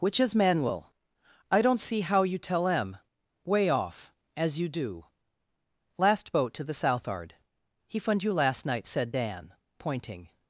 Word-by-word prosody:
"Which 195 +5 +3
is 255 -4 +3
Manuel? 155 - +2 0.6
I 195 - +7
don't 250 0 +4
see 220 0 -2
how 195 +1 +4
you 185 0 -1
tell 175 +1 0
'em 105 - 0 0.5
'way 200 +1 +3
off, 85 - -2 0.2
as 160 -1 -1
you 175 +1 -1
do." 125 - -6 0.9
"Last 200 +3 +3
boat 125 -3 +1
to 155 - -5
the 155 - -5
south'ard. 100 - -2 0.5
He 220 - -4
fund 215 -2 0
you 215 0 +1
last 140 -7 +2
night," 120 -8 -2
said 115 -1 -2
Dan, 110 -8 -5 0.2
pointing. 110 - -7
160 Hz, 160 wpm, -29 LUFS, 120-195 Hz, 0.9 s, I